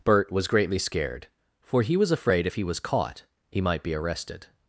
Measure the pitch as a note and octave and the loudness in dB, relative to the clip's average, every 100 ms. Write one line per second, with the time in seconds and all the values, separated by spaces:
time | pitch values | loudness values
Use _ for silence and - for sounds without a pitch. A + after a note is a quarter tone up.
0 | - G#2 G2 F#2+ F#2 G#2+ F#2 F#2 - F2 | 6 4 4 -2 2 2 2 -2 -2 -4
1 | C#2 B1 - _ _ _ _ B2+ A2 F3 | -4 -6 -16 _ _ _ _ 0 2 2
2 | G3+ D#3+ - F2+ F2 - F2+ E2+ - B2 | 2 2 2 2 0 -2 -6 -6 -4 -2
3 | D#2+ - _ _ _ G2 F#2 E2 E2+ D#2 | -4 -8 _ _ _ -2 0 -2 -4 -4
4 | E2 E2 - - - _ | -4 -6 -8 -14 -18 _